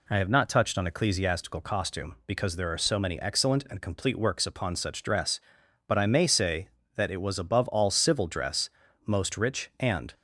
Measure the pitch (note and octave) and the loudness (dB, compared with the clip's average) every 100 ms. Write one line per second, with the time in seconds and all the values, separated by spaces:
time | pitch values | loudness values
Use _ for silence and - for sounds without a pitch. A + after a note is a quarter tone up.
0 | - G2+ F#2+ C3+ - B2+ A2 - F2+ - | 0 0 4 2 4 2 2 0 -2 0
1 | A2 F#2 F#2 F2 - E2 - G2 F#2 - | 0 2 0 0 -4 -10 -4 -4 -4 -6
2 | D2 - - G2 G2+ E2+ F2 D#2+ - G#2 | -10 -14 -10 -4 -2 -2 -4 -2 0 0
3 | F#2+ E2+ G2+ - C3+ C#3 - F#2 G2 F2 | 0 -2 -2 0 2 2 -2 -10 -8 -4
4 | C3+ A2+ G#2+ F2+ - - F#2+ F2 D#2 - | -2 0 -2 0 -6 -4 -4 -4 -6 -6
5 | - G2+ E2 - _ - _ _ - G#2 | -2 -2 -2 -6 _ -20 _ _ 0 2
6 | G2+ C3+ F3 - F2+ D#2+ F#2 _ _ - | 4 4 4 4 2 0 -6 _ _ -2
7 | G2 F#2 G2 G2 F2 A#2 B2 G#2+ G2+ - | -2 0 -4 -4 2 2 2 2 2 4
8 | - C#3+ F2 D#2 C2+ - - _ _ _ | 2 2 0 -2 -2 -4 -6 _ _ _
9 | - G2+ F#2 - A#2 - - _ B2+ F2+ | -2 0 0 0 -2 -2 -10 _ 0 0
10 | B1 - | -4 -14